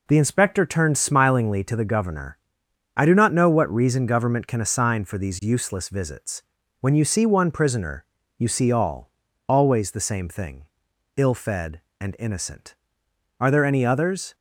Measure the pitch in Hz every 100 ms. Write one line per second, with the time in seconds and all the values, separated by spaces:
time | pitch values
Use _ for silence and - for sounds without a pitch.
0 | - 151 143 - 196 202 170 165 160 143
1 | - 143 131 131 110 98 95 113 101 110
2 | 92 76 67 - _ _ _ _ _ -
3 | 147 190 220 165 175 156 73 107 127 131
4 | 120 117 120 120 - 120 104 - 120 113
5 | 98 98 95 92 104 120 - 95 - 98
6 | 80 65 - - _ _ _ _ 127 147
7 | 147 214 226 196 175 - 151 120 82 67
8 | _ _ _ _ 120 - 123 120 92 65
9 | - _ _ _ - 135 143 120 98 104
10 | - 101 87 - 85 67 73 _ _ _
11 | _ - 135 120 - 95 82 80 _ _
12 | 98 - 113 95 - - - _ _ _
13 | _ _ _ _ 131 147 143 139 120 131
14 | 175 190 - _